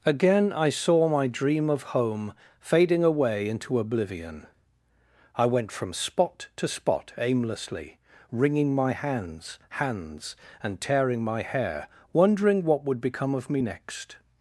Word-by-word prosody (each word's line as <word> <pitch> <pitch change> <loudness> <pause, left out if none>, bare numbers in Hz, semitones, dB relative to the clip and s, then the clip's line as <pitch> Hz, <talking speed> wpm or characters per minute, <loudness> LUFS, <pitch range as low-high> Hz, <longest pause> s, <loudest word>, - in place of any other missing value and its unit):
Again 190 +7 +4
I 155 -3 +2
saw 165 +4 +4
my 145 -4 +2
dream 145 +5 0
of 145 -2 -2
home 110 -5 -1 0.3
fading 170 +1 +4
away 120 -11 +2
into 115 +4 -3
oblivion. 95 -9 -5 0.9
I 120 - +3
went 120 -4 0
from - - -7
spot - - -1
to - - -3
spot - - -2
aimlessly, 120 -3 -3 0.3
wringing 145 +3 +2
my 130 -1 +1
hands 115 - -6
hands 95 - -6 0.3
and 100 -4 -6
tearing 130 -2 +1
my 110 0 -2
hair, - - -4 0.2
wondering 200 +2 +5
what 150 -3 +2
would 135 -4 -2
become 135 +2 -2
of 130 -1 -6
me 140 -2 0
next. 115 -7 -7
130 Hz, 135 wpm, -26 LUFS, 110-150 Hz, 0.9 s, wondering